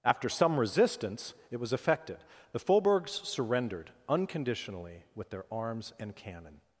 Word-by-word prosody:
After - - +3
some 165 -5 +4
resistance 110 -5 +1 0.2
it 120 - -5
was 120 0 -6
effected. 130 - 0 0.3
The - - -3
faubourgs 200 -1 +4
surrendered 125 - -2 0.2
unconditionally 115 - -3
with 110 - -11
their 95 -2 -10
arms 115 0 -6
and 105 -2 -10
cannon. 85 -7 -16
115 Hz, 130 wpm, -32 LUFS, 95-160 Hz, 0.3 s, some